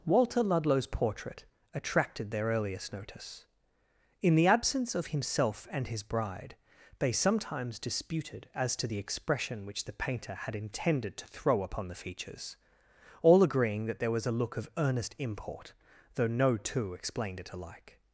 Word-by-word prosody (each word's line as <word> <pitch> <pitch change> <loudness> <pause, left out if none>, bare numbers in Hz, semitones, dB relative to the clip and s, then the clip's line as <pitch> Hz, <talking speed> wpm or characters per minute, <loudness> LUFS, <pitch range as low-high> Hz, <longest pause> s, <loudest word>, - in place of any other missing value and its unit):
Walter 240 +8 +5
Ludlow's 155 - +3
portrait - - -4 0.3
attracted 110 -2 0
their 110 0 -1
earliest 105 -4 -2
notice. - - -12 0.7
In 175 -3 +5
the 160 +2 +7
absence 235 +4 +4
of 170 -1 -2
himself 120 -7 0
and 135 -5 -3
his 115 -2 -4
bride 110 -3 -5 0.4
they 135 - +1
sometimes 125 - +1
disputed 155 +6 -5
as 130 -2 +1
to 125 - -1
the 110 -4 -4
expression 120 0 -3
which 100 -1 -4
the - - -10
painter 120 +3 -5
had 110 - -6
intended 110 - -2
to - - -9
throw 95 - +1
upon 95 +1 -7
the 90 - -10
features, 90 -1 -9 0.7
all 175 +4 +10
agreeing 120 - +2
that 115 - -4
there 115 -1 +1
was 115 -1 -1
a 125 - +1
look 115 0 -2
of 110 -1 -6
earnest 130 - 0
import, 115 -8 -8 0.4
though 115 - +2
no 125 +1 +3
two 105 -2 -3
explained 95 0 -5
it 90 - -11
alike. 90 -2 -14
120 Hz, 160 wpm, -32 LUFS, 105-150 Hz, 0.7 s, all